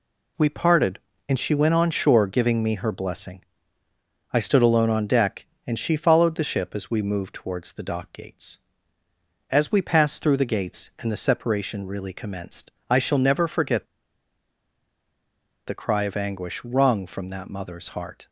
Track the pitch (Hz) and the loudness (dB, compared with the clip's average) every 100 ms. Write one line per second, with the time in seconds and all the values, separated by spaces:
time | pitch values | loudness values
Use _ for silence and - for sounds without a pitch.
0 | _ _ _ - 151 - 170 170 104 95 | _ _ _ 0 0 2 2 4 2 -2
1 | _ _ - 135 - 147 156 165 170 - | _ _ -4 -2 0 2 4 4 2 2
2 | 151 120 98 110 120 113 110 104 117 98 | 6 6 4 2 2 2 0 0 -4 -2
3 | 95 90 - 92 _ _ _ _ _ _ | -4 -4 -8 -12 _ _ _ _ _ _
4 | _ _ _ 123 - 135 120 117 113 110 | _ _ _ -2 2 4 6 4 2 0
5 | 104 123 101 - - _ - 117 - 156 | 2 2 2 -2 -20 _ -8 -6 -2 0
6 | - 160 170 160 - 107 90 104 - 110 | 4 4 4 0 -2 -2 -4 -6 -2 -2
7 | 101 101 95 - 98 90 - - 92 87 | 0 -2 -4 -8 -8 -6 -8 -8 -6 -6
8 | 85 - - _ - - _ _ _ _ | -8 -16 -18 _ -10 -10 _ _ _ _
9 | _ _ _ _ _ 139 151 202 - 160 | _ _ _ _ _ 0 2 -2 2 2
10 | 151 - 156 139 123 110 92 - - - | 2 0 0 2 0 -2 -2 -6 -8 -6
11 | 117 107 - 120 120 104 104 101 95 101 | -4 0 0 0 0 -2 -2 -6 -6 -6
12 | 95 - 107 92 87 - - _ _ 131 | -6 -8 -8 -8 -8 -10 -10 _ _ 0
13 | - 139 131 147 170 - 147 113 _ _ | 2 2 2 2 0 -2 0 -2 _ _
14 | _ _ _ _ _ _ _ _ _ _ | _ _ _ _ _ _ _ _ _ _
15 | _ _ _ _ _ _ - 101 - 104 | _ _ _ _ _ _ -10 -6 -2 0
16 | 104 101 101 90 90 - 120 127 135 107 | 0 -4 -4 -6 -8 -8 -4 2 4 2
17 | 92 - 92 95 95 98 92 87 - 90 | -4 -8 -8 -8 -8 -8 -8 -8 -8 -8
18 | 87 - - | -10 -14 -20